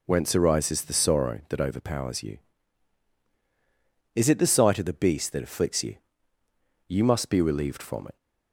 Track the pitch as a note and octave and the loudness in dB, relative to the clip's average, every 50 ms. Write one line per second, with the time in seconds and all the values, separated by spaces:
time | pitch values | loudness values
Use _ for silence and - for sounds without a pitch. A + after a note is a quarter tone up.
0 | _ - F2+ F2 D#2 - - F2+ F2 E2 D#2 D#2 D2 - D#2 - - - - - | _ 0 0 0 0 0 2 4 4 4 4 2 0 -2 -4 -6 -6 -4 -4 0
1 | - F2+ D#2+ C#2+ C2 A#1+ A#1 G#1 - _ - - C#2+ C2+ - - _ - D#2 C#2 | 2 2 2 2 0 -2 -4 -8 -8 _ -4 -4 -2 -4 -4 -8 _ -8 -8 -6
2 | C2 B1+ A#1 - A1+ G#1+ G1+ - _ _ _ _ _ _ _ _ _ _ _ _ | -6 -6 -8 -8 -10 -10 -14 -14 _ _ _ _ _ _ _ _ _ _ _ _
3 | _ _ _ _ _ _ _ _ _ _ _ _ _ _ _ _ _ _ _ _ | _ _ _ _ _ _ _ _ _ _ _ _ _ _ _ _ _ _ _ _
4 | _ _ _ A#2 A2+ C#3 D3+ - F3 - - - A#2 G#2 G2 - F2+ F#2 E2 _ | _ _ _ 0 2 2 4 2 2 2 4 6 6 4 4 2 -4 -6 -4 _
5 | G2+ F#2+ D#2 C2+ - - - D2 A#1+ - - - F2 - - - - G#1+ G1+ _ | 2 2 2 0 -4 -8 -8 -8 -10 -10 -4 -4 -4 -2 -2 -6 -6 -6 -12 _
6 | _ _ _ _ _ _ _ _ _ _ _ _ _ _ _ _ _ _ F2+ G2 | _ _ _ _ _ _ _ _ _ _ _ _ _ _ _ _ _ _ -2 2
7 | A2+ B2 A#2+ A2 - _ G#2 F#2 E2+ D#2+ D2 D2 D2 C#2 C2+ - - - - G#1+ | 2 2 2 2 0 _ 2 2 2 2 0 -2 -4 -6 -6 -10 -12 -10 -12 -12
8 | G1+ G1+ - _ _ _ _ _ _ _ | -12 -14 -20 _ _ _ _ _ _ _